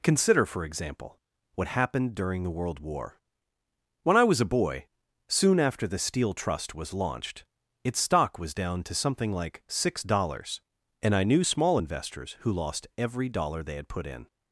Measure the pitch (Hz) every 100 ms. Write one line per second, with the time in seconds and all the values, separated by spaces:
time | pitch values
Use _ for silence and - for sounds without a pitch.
0 | - 156 - 185 101 90 80 78 78 69
1 | 69 - _ _ _ - 95 123 127 131
2 | 127 104 92 92 90 82 85 73 76 73
3 | 57 _ _ _ _ _ _ _ _ _
4 | 165 214 240 135 101 123 85 65 - _
5 | _ _ _ - 196 185 139 - 101 90
6 | - 127 113 92 - 76 - 78 78 95
7 | 90 62 - - - _ _ _ 127 -
8 | - 180 147 - 82 - 90 90 87 -
9 | 143 131 110 92 82 - _ - 175 -
10 | 98 104 87 67 - - _ _ _ _
11 | 110 101 98 151 180 - 170 156 78 73
12 | - - - - 120 90 76 - - -
13 | 120 123 127 95 76 80 78 73 73 95
14 | 71 64 58 _ _